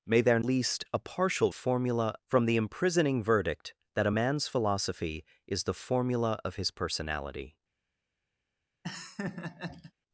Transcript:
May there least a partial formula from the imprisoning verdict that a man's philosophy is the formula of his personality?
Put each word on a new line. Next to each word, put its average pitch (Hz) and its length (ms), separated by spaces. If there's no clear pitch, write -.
May 113 160
there 117 220
least 127 400
a 117 40
partial 180 540
formula 123 640
from 120 180
the 113 120
imprisoning 139 680
verdict 95 500
that 104 120
a 104 40
man's 123 400
philosophy 95 760
is 95 180
the 92 100
formula 123 720
of 92 120
his 95 140
personality? 73 880